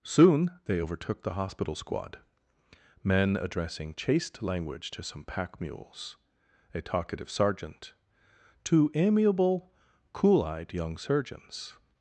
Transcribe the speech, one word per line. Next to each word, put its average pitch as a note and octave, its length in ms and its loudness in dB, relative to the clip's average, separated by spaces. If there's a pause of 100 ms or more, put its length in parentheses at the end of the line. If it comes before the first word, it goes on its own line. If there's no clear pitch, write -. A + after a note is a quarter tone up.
Soon E3+ 600 6
they F2+ 160 0
overtook E2 440 -6
the F#2 100 -4
hospital F#2 420 -4
squad; - 440 -8 (840)
men G2 320 2
addressing E2+ 600 -6
chaste - 500 -2
language E2+ 480 -4
to - 100 -12
some D2+ 220 -12
pack - 360 -8
mules; - 580 -12 (580)
a E2+ 80 -4
talkative - 480 -6
sergeant; - 640 -2 (680)
two D3+ 300 4
amiable, F#3 800 2 (400)
cool G3 300 6
eyed D#2+ 280 -6
young E2 280 -4
surgeons. - 800 -6 (220)